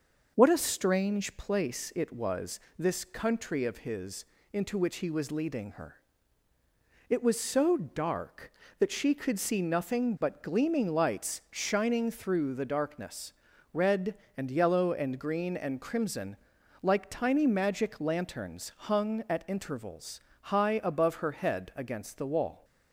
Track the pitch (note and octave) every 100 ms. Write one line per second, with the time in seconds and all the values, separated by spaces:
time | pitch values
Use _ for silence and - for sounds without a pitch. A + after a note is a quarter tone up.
0 | _ _ _ - C4+ E4 - - F#3+ F#3
1 | G3 G#3 G3 - - G3+ C#3+ - - F3
2 | D#3+ B2 G#2+ F#2 F#2 - - - F3 F3
3 | - - A3 A3+ - D3 A#2+ - A#2+ G#2+
4 | F#2 F#2+ - _ _ G3+ G3 G3+ F3+ -
5 | F3+ D#3 C#3+ D3+ D#3+ C3+ G2+ - D#2+ -
6 | _ _ _ _ _ _ _ _ _ _
7 | _ B3 A#3+ A3+ - C4 D#4 F4 C#3+ -
8 | D#3+ G2+ E2 - - _ - _ G3 -
9 | C#4+ C#4+ - G3+ - G#3+ E3+ E3+ - A#3+
10 | B3 F#3+ D3 - - G3 D#4 D#4+ G3 D#3
11 | D#3 G2 - - _ - - G#3 A3+ A#3
12 | A#3 A3+ - F3+ C#3+ B2+ C3 C#3+ D3 -
13 | F#2+ - - _ _ - _ D3+ F#3+ G3+
14 | F#3 - _ - C3+ C#3+ E3+ F3+ F3+ -
15 | C#3 C3 D3 D#3+ F3+ F3+ C#3+ C3 - A#3
16 | G#3+ B2 G2 G2 _ _ _ - F3+ G3+
17 | - - B3 C#4 D4 G3 G3 G3 G#3+ -
18 | D3+ E3 F3+ C3+ F#2 E2+ - - - G#3
19 | G#3+ A3 - E3+ - F#3+ - C3 G#2+ D#2+
20 | - - _ _ - G3+ G#3 G#3+ F#3+ D3+
21 | E3 D#3+ D#3 C#3+ F3 F#2+ F#2 - B2+ A2
22 | - - C#3 D#3+ G2 - _ _ _